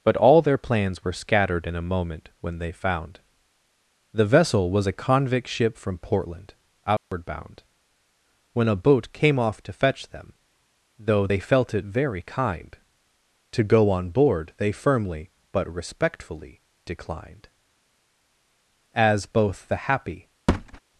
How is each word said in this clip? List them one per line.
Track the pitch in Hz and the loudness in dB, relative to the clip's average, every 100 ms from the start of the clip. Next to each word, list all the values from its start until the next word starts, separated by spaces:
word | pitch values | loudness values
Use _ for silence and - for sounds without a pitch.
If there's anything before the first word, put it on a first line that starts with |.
But | - 98 | 2 6
all | 113 160 | 6 6
their | 151 135 | 4 -2
plans | - 113 98 90 | 0 0 0 -4
were | 92 | -8
scattered | - - 104 98 87 85 | -8 0 2 2 -2 -4
in | |
a | 87 | -6
moment | 87 92 85 80 - _ | -4 -4 -4 -8 -16 _
when | 87 85 | -10 -6
they | 85 | -8
found | - 95 85 76 - _ _ _ _ _ _ _ _ _ | -4 -4 -4 -6 -18 _ _ _ _ _ _ _ _ _
The | 107 | -2
vessel | 104 143 170 107 87 | 4 4 4 2 2
was | 101 98 | 2 0
a | |
convict | - - 131 135 123 - | -4 0 2 2 -2 -4
ship | - 113 - | 0 0 0
from | - 92 | -8 -8
Portland, | - 98 82 85 95 _ _ _ - | -2 -2 -2 -12 -18 _ _ _ -2
outward | 107 _ 90 | -2 _ -10
bound; | 85 78 - - _ _ _ _ _ _ _ _ _ | -8 -12 -12 -20 _ _ _ _ _ _ _ _ _
When | 123 110 | -2 0
a | |
boat | 101 139 135 - | 2 4 2 2
came | - 151 135 | 0 0 2
off | 113 - | -2 -4
to | - | -16
fetch | - 135 - - | -2 -2 -2 -14
them, | - - _ _ _ _ _ _ _ | -16 -18 _ _ _ _ _ _ _
though | 107 104 | 0 0
they | 98 98 | 2 -2
felt | - 131 120 | 0 0 2
it | 107 | -4
very | 98 113 147 92 | -4 -4 -4 -6
kind, | - - 127 85 - - _ _ _ _ _ _ _ | -8 -6 -4 -6 -12 -20 _ _ _ _ _ _ _
To | - | -4
go | 104 113 104 | 4 4 4
on | 92 90 | 2 -2
board | 101 143 87 78 _ | 2 2 2 -6 _
they | 104 | -4
firmly | 101 143 131 101 80 80 _ _ | 0 0 0 -2 -8 -12 _ _
but | 98 87 | -4 -4
respectfully | 87 - - 160 - - 80 73 - _ _ | -8 -12 -4 -4 -4 -16 -14 -16 -20 _ _
declined. | - - - 80 - 101 - _ _ _ _ _ _ _ _ _ _ _ _ _ _ | -12 -12 -10 -12 -14 -20 -20 _ _ _ _ _ _ _ _ _ _ _ _ _ _
As | 113 110 104 - | 2 4 4 0
both | 117 104 92 - | 2 2 -2 -6
the | 95 - | -6 -2
happy | 135 - 80 _ _ - - - - _ | -2 -4 -14 _ _ -2 -2 -8 -20 _